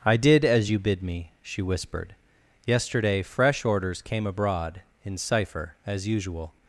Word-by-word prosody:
"I 110 0 +5
did 150 +5 +7
as 115 -7 +4
you 110 -1 +1
bid 100 -2 -1
me," 85 -2 -8
she - - -8
whispered. 95 -2 -5 0.5
"Yesterday 120 -5 +1
fresh 130 +7 +2
orders 95 -4 -1
came 110 -1 -4
abroad, 95 -3 -3 0.2
in 95 -2 -8
cipher, 85 - -2
as 100 0 -5
usual. 90 -7 -4
100 Hz, 155 wpm, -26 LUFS, 95-110 Hz, 0.5 s, did